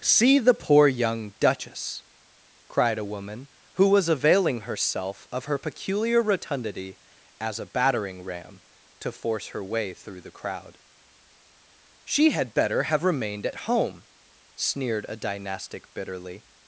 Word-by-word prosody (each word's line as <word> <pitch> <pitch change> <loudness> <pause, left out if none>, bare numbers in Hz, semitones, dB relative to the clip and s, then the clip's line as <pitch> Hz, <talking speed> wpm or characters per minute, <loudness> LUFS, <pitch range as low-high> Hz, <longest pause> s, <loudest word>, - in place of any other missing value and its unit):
"See 265 +5 +7
the 250 -1 +6
poor 150 -1 +7
young 115 -5 -1
Duchess!" - - -1 0.6
cried 115 -2 +2
a 105 - -4
woman, 105 +6 -9 0.2
who 195 +1 +5
was 195 -3 +4
availing 155 - +4
herself 95 -1 -3
of 125 0 -5
her 145 -1 -1
peculiar 225 - 0
rotundity 125 - -3 0.4
as 110 -1 -4
a - - -8
battering 105 -8 0
ram 90 -2 -11 0.4
to - - -5
force 110 -2 -4
her - - -7
way 105 -1 -3
through 95 -2 -14
the - - -16
crowd. - - -9 1.2
"She 310 +2 +4
had 125 - -2
better 105 - +2
have 155 +1 0
remained 110 - -1
at - - -5
home!" - - 0 0.5
sneered 120 -6 -1
a 110 - -7
Dynastic 100 -2 -7
bitterly. 90 +1 -9
115 Hz, 135 wpm, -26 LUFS, 100-155 Hz, 1.2 s, See